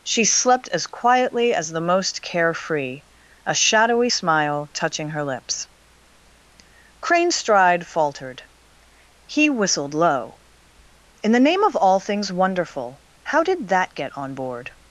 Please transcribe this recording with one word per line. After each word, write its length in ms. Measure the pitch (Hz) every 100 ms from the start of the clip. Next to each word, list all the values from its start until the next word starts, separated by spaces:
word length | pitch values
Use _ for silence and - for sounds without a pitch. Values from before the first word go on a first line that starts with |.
She 220 | - -
slept 420 | 208 - 247 254 -
as 180 | 175 -
quietly 640 | - 240 254 254 240 240
as 160 | - 160
the 100 | 165
most 440 | 170 185 185 -
carefree, 800 | - 175 165 160 - 151 131 135 _ _ _ _
a 80 | 196
shadowy 560 | - - 214 233 240 240
smile 640 | - 175 156 151 147 147
touching 360 | - 165 - 151
her 160 | 156
lips. 420 | 143 123 - - - _ _ _ _ _ _ _ _ - _ _ _ _
Crane's 340 | - 349 349
stride 540 | - - 202 180 175 165
faltered. 560 | 170 151 139 131 131 - _ _ _ _ _ _ _
He 240 | - 294 302
whistled 460 | 254 190 165 143
low. 420 | 151 170 139 117 - _ _ _ _ _ _ _ _
"In 100 | 214
the 80 | 240
name 240 | 277 370
of 100 | 415 226
all 220 | 190 190
things 320 | - 202 202
wonderful! 680 | 180 185 180 160 143 120 135 _ _
how 200 | - 294
did 260 | 330 370 190
that 260 | 185 185
get 220 | - 139 -
on 160 | 135
board?" 380 | 135 131 120 123 - _